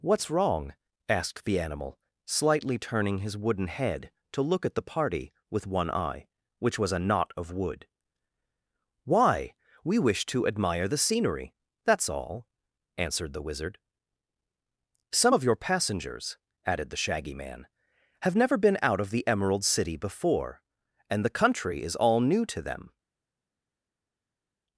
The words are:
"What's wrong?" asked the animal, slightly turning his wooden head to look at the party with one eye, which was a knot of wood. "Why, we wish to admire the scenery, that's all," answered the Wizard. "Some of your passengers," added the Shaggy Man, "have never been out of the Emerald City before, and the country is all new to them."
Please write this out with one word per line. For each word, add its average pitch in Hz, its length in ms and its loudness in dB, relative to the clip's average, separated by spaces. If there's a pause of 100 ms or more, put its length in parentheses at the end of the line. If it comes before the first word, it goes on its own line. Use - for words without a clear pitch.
"What's 190 300 0
wrong?" 82 420 2 (340)
asked - 380 -2
the 98 140 2
animal, 71 400 -6 (260)
slightly 147 540 0
turning 101 400 0
his 101 180 -6
wooden 104 300 0
head 90 420 -4 (220)
to 139 100 -2
look 170 240 0
at - 80 0
the - 160 -4
party 90 420 -2 (200)
with 101 260 -2
one 87 140 2
eye, 69 340 -4 (320)
which 120 220 -2
was 98 120 2
a 90 140 0
knot 98 320 2
of 85 140 -8
wood. 90 360 -6 (1200)
"Why, 135 480 2 (300)
we 202 160 2
wish 117 280 2
to - 200 0
admire 95 400 0
the 147 160 0
scenery, 98 500 0 (320)
that's - 240 2
all," 78 380 -8 (500)
answered 80 360 -2
the 76 100 -8
Wizard. 76 340 -6 (1300)
"Some - 240 6
of 147 100 4
your 120 140 4
passengers," 80 840 -4 (260)
added 78 260 -2
the - 120 -6
Shaggy 73 320 -4
Man, 65 320 -12 (560)
"have 175 140 0
never 247 200 4
been 202 240 4
out 104 200 2
of 98 100 -4
the 117 160 -2
Emerald 98 380 2
City 85 320 0
before, 92 680 -2 (480)
and 104 140 0
the - 140 0
country 95 440 0
is 85 140 -6
all 117 240 4
new 185 260 2
to - 160 -8
them." - 300 -8 (1900)